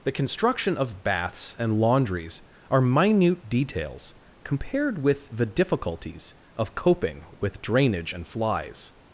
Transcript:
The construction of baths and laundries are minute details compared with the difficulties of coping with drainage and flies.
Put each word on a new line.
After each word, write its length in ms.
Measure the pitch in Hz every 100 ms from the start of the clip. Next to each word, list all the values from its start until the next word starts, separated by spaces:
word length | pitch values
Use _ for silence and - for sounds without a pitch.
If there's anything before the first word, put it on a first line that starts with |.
The 80 | 143
construction 640 | 135 135 - 226 - 202 160
of 260 | 131 95
baths 520 | 104 92 90 - - -
and 200 | 117 107
laundries 640 | 110 131 120 90 82 - - - -
are 100 | 135
minute 680 | 127 135 202 214 175 180 -
details 680 | 120 143 90 76 62 - - - -
compared 600 | - 139 - 269 294 185
with 260 | 139 139 -
the 140 | 113
difficulties 880 | 113 101 185 151 - 82 80 80 - - -
of 180 | - 110
coping 520 | - 180 180 85 71 - -
with 220 | 101 -
drainage 540 | - 120 139 92 82
and 120 | 87 85
flies. 680 | 113 110 90 69 - - - -